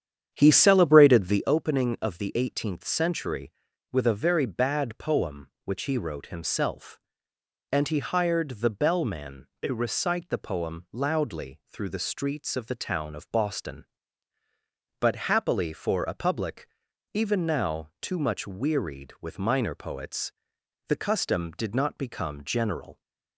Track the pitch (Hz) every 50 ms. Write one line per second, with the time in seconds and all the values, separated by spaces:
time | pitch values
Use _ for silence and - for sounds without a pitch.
0 | _ _ _ _ _ _ _ - 139 156 147 - - 202 196 190 175 139 151 156
1 | 147 139 127 113 92 87 104 101 - - 147 160 _ - 139 135 127 123 117 -
2 | - 110 90 - 104 98 - 120 127 123 _ - - 107 90 82 - - - -
3 | 160 175 170 - - 90 78 69 71 69 _ _ _ _ _ _ _ _ - 127
4 | 113 120 104 104 135 175 175 165 139 110 85 - 123 135 143 151 143 120 - _
5 | - 151 156 131 90 78 71 71 69 _ _ _ _ - 98 - - - 135 120
6 | 87 80 73 73 - - 87 85 82 - - - 151 113 - - - - - _
7 | _ _ _ _ _ _ _ _ _ _ _ _ _ _ - 143 127 - 156 147
8 | 120 - - 180 175 175 170 165 165 139 123 101 110 117 104 _ 143 160 175 180
9 | 151 110 90 76 73 71 69 67 67 _ _ _ - 135 127 110 120 117 - -
10 | - 180 175 180 175 _ - 110 - - 101 87 85 82 82 85 87 _ - 117
11 | 135 143 160 160 151 113 87 78 71 67 67 _ _ _ - - 104 92 82 90
12 | - - - - 139 139 143 147 - - - 127 110 - 123 _ - - 98 80
13 | 76 78 76 73 - _ - 113 107 104 - - _ - 69 73 - _ _ _
14 | _ _ _ _ _ _ _ _ _ _ _ _ _ _ _ _ _ _ _ _
15 | 120 117 107 - - - 196 220 - 165 127 101 87 80 78 - - - 98 92
16 | - - 90 _ - 175 165 120 95 82 - - - _ _ _ _ _ _ _
17 | _ _ - 202 226 202 208 190 170 160 156 131 101 85 78 80 80 - _ _
18 | - - 185 170 147 120 98 - - 104 92 95 123 156 156 139 101 78 69 67
19 | 69 69 - _ - 80 - - 95 110 127 135 117 87 73 _ - 82 71 67
20 | 71 - - - - - _ _ _ _ _ _ _ _ _ _ _ - 151 -
21 | - - 214 - - - 110 87 85 82 80 - 113 101 104 131 139 147 - -
22 | 139 120 - - 92 76 73 71 71 - - 117 117 107 87 71 - - - _
23 | _ _ _ _ _ _ _